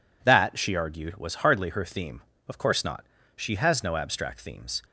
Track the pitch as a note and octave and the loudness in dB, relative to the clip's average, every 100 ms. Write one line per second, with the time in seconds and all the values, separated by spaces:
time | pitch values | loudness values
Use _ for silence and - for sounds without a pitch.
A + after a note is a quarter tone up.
0 | _ _ B2+ A#2+ F#2+ - - F2+ D#2+ D#2 | _ _ 6 6 6 -2 -2 0 -2 -4
1 | D#2 - E2 - D3+ A#2+ F2+ G#2 F2 G2+ | -8 -8 -10 2 4 4 0 -4 -6 -6
2 | E2 A#1 _ _ - - A#2+ G#2+ E2 - | -8 -12 _ _ -16 -2 0 2 -2 -8
3 | - _ _ - - G2+ D#3+ C#3 F#2 D#2+ | -14 _ _ -12 -6 0 2 2 0 -2
4 | C#2+ - C2+ - - A#1+ A#1+ - - | -4 -6 -6 -8 -14 -14 -10 -10 -8